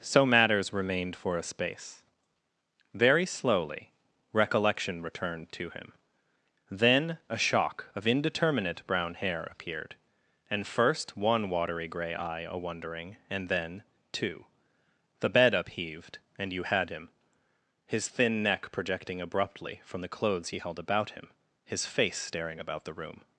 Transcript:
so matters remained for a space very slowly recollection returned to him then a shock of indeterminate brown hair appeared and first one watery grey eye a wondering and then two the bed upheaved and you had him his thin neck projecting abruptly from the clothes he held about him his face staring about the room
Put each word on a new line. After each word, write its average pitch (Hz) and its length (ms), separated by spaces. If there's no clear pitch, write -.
so 139 220
matters 113 480
remained 92 420
for 90 220
a 85 60
space - 580
very 135 340
slowly 90 680
recollection 104 720
returned 82 480
to 85 200
him - 220
then 131 480
a 113 100
shock - 480
of 101 100
indeterminate 139 800
brown 87 280
hair 87 360
appeared - 460
and 104 180
first - 500
one 104 340
watery 85 380
grey 85 260
eye 82 280
a 85 140
wondering 85 600
and 95 200
then 87 340
two 92 320
the 110 100
bed 123 240
upheaved 85 680
and 95 140
you 90 100
had 90 280
him 80 180
his 110 220
thin 113 340
neck 101 300
projecting 92 500
abruptly 87 640
from 90 200
the 90 100
clothes 95 380
he 90 80
held 85 200
about 104 340
him - 180
his - 220
face 107 320
staring 82 420
about 78 260
the 80 100
room 78 300